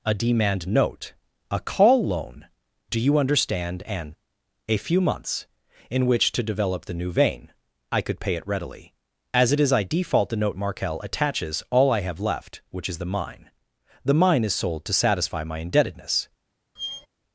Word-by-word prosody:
A 110 -1 +1
DEMAND 105 -5 +1
note, 100 +4 0 0.4
a - - 0
call 235 +5 +5
loan, 85 - -5 0.4
do 115 - -1
you 145 +5 +4
understand 90 -11 0
and 85 -8 -7 0.5
a 110 -1 +2
few 170 - +1
months 185 - -1 0.5
in 130 0 +1
which 120 -2 +4
to - - -1
develop 105 -5 -2
the - - -7
new 90 +1 -4
vein - - +1 0.4
I - - +2
could - - -5
pay - - -2
it - - -6
readily. - - -6 0.4
As 125 0 +5
it 145 - +2
is 145 -2 +4
I 130 -6 +4
default 170 - +1
the 115 - -3
note 105 -1 -1
Markel 95 -4 -4
attaches 100 - -2
all 130 +2 +5
I 110 -4 +2
have 90 -3 -6
left, - - -4
which 90 +1 -5
is 85 -3 -6
the 90 - -6
mine. 95 0 -6 0.5
The 140 +2 +3
mine 165 -8 +5
is 100 -4 +1
sold 80 -2 -3
to - - -5
satisfy 80 - +2
my 80 0 -7
indebtedness. 85 +2 +1
105 Hz, 175 wpm, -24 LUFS, 90-130 Hz, 0.5 s, call